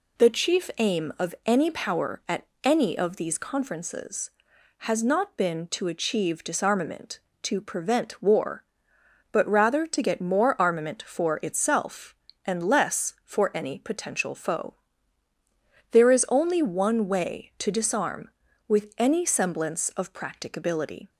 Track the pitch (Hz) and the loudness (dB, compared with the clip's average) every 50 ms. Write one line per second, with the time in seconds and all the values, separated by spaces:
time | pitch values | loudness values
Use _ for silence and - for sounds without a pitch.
0 | _ _ _ - 233 233 226 - - - 349 370 359 - - - 226 208 180 160 | _ _ _ 6 6 6 6 4 0 0 0 0 0 -4 -4 -2 0 0 0 0
1 | 160 151 - - 180 175 - _ _ 220 233 262 302 330 320 - - 208 180 165 | -2 -6 -4 -4 -4 -4 -4 _ _ 2 2 4 2 2 -2 -4 -4 -2 -2 -2
2 | 147 - 95 - _ - 175 - _ _ _ _ - 254 311 330 262 175 - - | -2 -4 -6 -10 _ -4 -6 -6 _ _ _ _ 2 2 4 4 2 0 0 -2
3 | 175 170 185 - 175 165 165 - - - - 277 262 - 175 170 170 - - - | -2 -4 -4 -6 -6 -6 -4 -6 -8 -6 -4 -4 -4 -4 -8 -10 -8 -10 -10 -10
4 | - - - - - - _ _ _ _ _ _ _ _ _ _ - - 220 220 | -10 -10 -10 -10 -10 -10 _ _ _ _ _ _ _ _ _ _ -4 -2 -2 0
5 | 226 240 294 349 392 - _ - 196 175 165 160 170 165 - - 196 175 165 - | 2 2 2 0 0 -4 _ -2 -2 -2 -2 -4 -6 -8 -6 -4 -4 -4 -4 -4
6 | - - - 220 196 170 165 160 - - 170 - - 196 208 190 160 - - - | -6 -2 -2 0 0 0 -2 -4 -8 -8 -4 0 0 2 2 0 -2 -6 -8 -12
7 | - _ - - _ _ _ _ - - 202 190 190 - - 180 165 180 240 240 | -14 _ -18 -20 _ _ _ _ -6 -4 -4 -4 -4 -6 -8 -6 -2 0 0 0
8 | - - - - - 190 214 185 - - 73 - _ _ _ _ _ _ _ _ | -2 -4 -10 -2 2 4 4 4 2 -2 -8 -10 _ _ _ _ _ _ _ _
9 | _ _ _ _ _ _ - 220 - - 208 208 208 226 262 302 320 320 - - | _ _ _ _ _ _ 0 2 2 4 4 4 4 4 2 0 -2 -2 -4 -2
10 | 220 - 175 - 185 175 185 196 226 269 - - 180 175 170 160 156 156 - - | 0 0 -2 -2 -2 0 2 4 4 4 4 4 2 2 2 0 -6 -8 -10 -10
11 | - - - - 175 160 156 - - 156 - - - - 294 233 - - - - | -16 -12 -4 -2 0 0 0 -2 -4 -6 -4 -2 0 2 2 0 0 -4 -12 -16
12 | - - _ _ _ _ _ _ _ - 185 175 170 190 262 294 180 - - - | -20 -20 _ _ _ _ _ _ _ -4 -4 -2 2 2 4 4 4 2 -2 -4
13 | - - _ _ _ _ - - 202 180 - 170 139 135 139 - _ - - - | -4 -6 _ _ _ _ 0 0 0 0 0 -6 -6 -6 -8 -10 _ -10 -10 -10
14 | - 143 131 - - - - - - - - - - - _ _ _ _ _ _ | -10 -10 -6 -6 -6 -6 -8 -6 -4 -4 -4 -4 -6 -10 _ _ _ _ _ _
15 | _ _ _ _ _ _ _ _ _ _ _ _ _ _ _ _ _ _ - 226 | _ _ _ _ _ _ _ _ _ _ _ _ _ _ _ _ _ _ 6 8
16 | 233 247 262 247 - - - 269 330 349 359 349 311 208 170 185 190 214 226 233 | 8 8 6 6 4 2 2 2 2 2 2 0 0 0 0 0 2 2 2 0
17 | 208 180 196 185 165 - - - - _ _ _ - 214 185 226 214 - - 214 | 0 0 0 -2 -2 -4 -6 -10 -14 _ _ _ -4 -2 -2 0 -2 -2 -2 -2
18 | 175 147 76 - - - _ _ _ _ _ _ _ - 214 208 208 - _ - | -4 -4 -6 -10 -14 -18 _ _ _ _ _ _ _ 2 2 2 2 -2 _ 2
19 | 233 262 311 349 349 - - - 190 180 160 160 160 156 160 - - - - - | 2 4 4 2 2 0 0 0 0 0 0 -2 -2 -2 -2 -4 -6 -4 -4 -6
20 | 185 - _ - - - - _ - - - 170 160 170 170 156 147 - 87 - | -8 -8 _ -10 -10 -10 -10 _ -12 -12 -10 -6 -4 -2 -2 -2 -4 -6 -8 -16
21 | 202 _ _ | -16 _ _